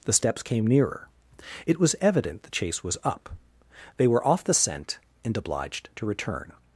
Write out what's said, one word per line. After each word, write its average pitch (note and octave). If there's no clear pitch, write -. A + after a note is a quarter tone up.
The -
steps -
came A2+
nearer. B2+
It E3
was E3+
evident D3
the -
chase -
was F2
up; -
they B2+
were A#2+
off D#3
the F3
scent -
and A2+
obliged D2
to -
return. -